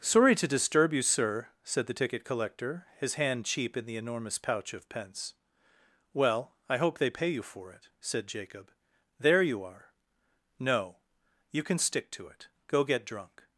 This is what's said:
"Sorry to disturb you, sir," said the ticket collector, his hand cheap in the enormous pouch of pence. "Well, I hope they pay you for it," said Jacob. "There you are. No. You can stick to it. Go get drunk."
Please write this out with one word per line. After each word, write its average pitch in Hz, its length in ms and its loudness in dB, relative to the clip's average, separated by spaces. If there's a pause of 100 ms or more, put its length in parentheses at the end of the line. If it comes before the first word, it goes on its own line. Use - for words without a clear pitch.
"Sorry 247 300 8
to 175 140 0
disturb 151 460 4
you, 135 100 0
sir," 113 460 0 (140)
said - 220 -2
the 127 80 -6
ticket 120 320 -2
collector, 123 640 -6 (120)
his 135 140 -4
hand 131 320 -2
cheap 123 320 -4
in 117 80 -6
the 113 120 -8
enormous 113 420 -6
pouch 110 340 -4
of - 160 -16
pence. 98 460 -10 (760)
"Well, 123 440 2 (120)
I 131 100 0
hope 156 200 2
they 127 140 2
pay 170 180 -2
you 127 140 -4
for 92 280 -16
it," - 180 -20 (100)
said 110 260 -6
Jacob. 98 460 -12 (480)
"There 165 240 6
you 117 200 -2
are. 92 300 -18 (640)
No. 113 420 0 (520)
You 151 120 -2
can 175 160 0
stick - 320 -2
to 87 180 -14
it. - 180 -20 (220)
Go 143 160 4
get 127 200 -2
drunk." 101 380 -14 (140)